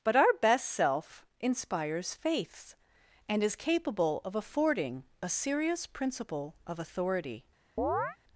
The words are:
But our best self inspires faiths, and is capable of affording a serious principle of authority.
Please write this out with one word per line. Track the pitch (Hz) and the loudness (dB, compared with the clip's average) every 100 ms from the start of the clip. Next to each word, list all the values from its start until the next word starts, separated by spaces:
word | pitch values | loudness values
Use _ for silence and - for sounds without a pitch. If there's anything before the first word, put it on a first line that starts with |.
But | - | 4
our | 233 415 403 | 6 6 6
best | 220 247 - | 4 4 0
self | - 151 139 - - _ _ | 2 2 2 -2 -20 _ _
inspires | 247 247 - 175 151 160 185 | -2 -2 -4 -4 -2 -2 -6
faiths, | - 320 311 165 - - - _ _ _ _ - | -4 -2 -2 -4 -12 -20 -20 _ _ _ _ -4
and | 214 | 0
is | 208 - | 0 0
capable | - 339 320 208 165 151 | 0 0 0 0 0 0
of | 190 | -4
affording | 208 - - 311 247 135 127 - _ | -6 -4 0 2 2 -2 -6 -12 _
a | 180 | -6
serious | - 277 294 320 339 - | -4 -2 -2 0 -2 -6
principle | - 262 - 226 151 143 - - | -4 -4 -4 -6 -6 -8 -12 -10
of | 165 | -8
authority. | 165 - 180 185 135 113 _ _ _ - 285 349 554 659 _ | -6 -2 -2 -2 -4 -12 _ _ _ -4 -2 0 -2 -8 _